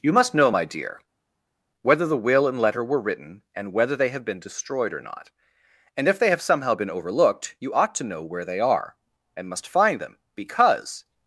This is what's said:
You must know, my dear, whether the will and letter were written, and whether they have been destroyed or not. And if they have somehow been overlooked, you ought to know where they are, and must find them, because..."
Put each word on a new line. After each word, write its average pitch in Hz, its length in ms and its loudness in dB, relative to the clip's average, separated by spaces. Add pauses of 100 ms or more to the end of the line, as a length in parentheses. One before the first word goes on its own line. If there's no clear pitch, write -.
You 151 100 2
must 240 200 4
know, 143 180 6
my 92 160 2
dear, 67 360 -10 (800)
whether 156 240 4
the 156 100 0
will 131 320 2
and 131 100 -2
letter 113 280 2
were 131 160 0
written, 92 400 -6 (120)
and 98 200 -10
whether 123 240 2
they 131 140 2
have 131 120 -10
been 101 160 -6
destroyed 110 540 -6
or 73 80 -10
not. - 280 -16 (680)
And 151 100 0
if 190 100 2
they 220 120 2
have 175 120 2
somehow 139 320 0
been 101 180 -4
overlooked, 101 680 0
you 127 140 -8
ought 185 220 2
to 135 120 -8
know 82 160 -8
where 85 220 -8
they 92 160 -6
are, 117 340 0 (400)
and 92 140 -10
must 90 180 -10
find 190 320 2
them, 73 200 -14 (160)
because..." - 680 0 (240)